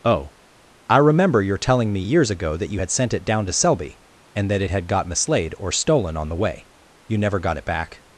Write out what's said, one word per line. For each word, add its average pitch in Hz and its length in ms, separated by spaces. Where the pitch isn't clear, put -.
Oh! 80 280
I 113 80
remember 151 460
your 98 160
telling 120 340
me 98 60
years 113 320
ago 82 260
that 87 140
you 101 80
had 92 120
sent 127 240
it 92 120
down 110 200
to 92 80
Selby, 87 460
and 101 160
that 101 120
it 98 100
had 92 160
got 90 220
mislaid 87 480
or 90 140
stolen 101 440
on 78 140
the 85 60
way. 87 320
You 110 100
never 104 220
got 85 180
it - 80
back? 82 380